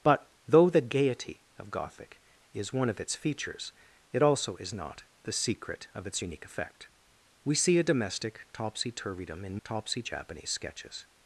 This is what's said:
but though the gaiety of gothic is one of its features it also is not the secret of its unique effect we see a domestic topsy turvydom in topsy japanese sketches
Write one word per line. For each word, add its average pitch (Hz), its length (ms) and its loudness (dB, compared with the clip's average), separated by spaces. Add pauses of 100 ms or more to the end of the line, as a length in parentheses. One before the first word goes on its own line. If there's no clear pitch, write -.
but 143 260 4 (180)
though 165 220 10
the 165 120 6
gaiety 127 600 -2 (160)
of 101 120 -14
gothic - 500 -8 (320)
is 104 200 -6
one 131 160 2
of 104 100 -4
its - 160 -6
features - 560 -6 (400)
it 127 120 4
also 139 340 2
is 92 160 -8
not 80 300 -10 (200)
the 113 80 -6
secret - 640 -4
of 98 140 -10
its - 160 -4
unique 87 240 -8
effect - 420 -10 (560)
we 147 100 0
see 175 240 4
a 170 60 4
domestic 117 560 0 (120)
topsy 113 400 -4
turvydom 90 520 -8
in 98 200 -6
topsy - 400 -4
japanese - 480 -8
sketches - 560 -8 (180)